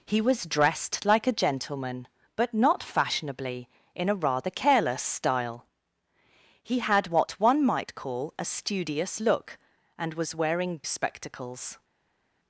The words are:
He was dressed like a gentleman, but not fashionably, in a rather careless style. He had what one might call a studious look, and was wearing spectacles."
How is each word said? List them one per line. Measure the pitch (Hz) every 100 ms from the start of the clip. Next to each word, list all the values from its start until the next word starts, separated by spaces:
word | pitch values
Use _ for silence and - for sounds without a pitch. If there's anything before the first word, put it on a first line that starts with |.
He | - 214
was | 220 254
dressed | 160 151 147 - - -
like | 202 214 254
a |
gentleman, | 220 170 135 - 139 127 127 123 _ _
but | - -
not | 214 254 349
fashionably, | - - 139 - 147 131 131 123 123 _ _
in | - 180
a |
rather | 202 151 131 185
careless | - 277 262 147 127
style. | - - 143 127 120 117 _ _ _ _ _ _ _ _ _ _
He | - 247
had | 220 202 180
what | 165 - -
one | 214 285
might | 262 151 -
call | - 139 123 156 -
a |
studious | 175 - - 196 160 147 190 -
look, | 220 165 - - _ _ _ -
and | 165
was | 156 160
wearing | 160 156 170 180 165
spectacles." | - - - - 147 - 123 127 - - _ _ _ _ _ _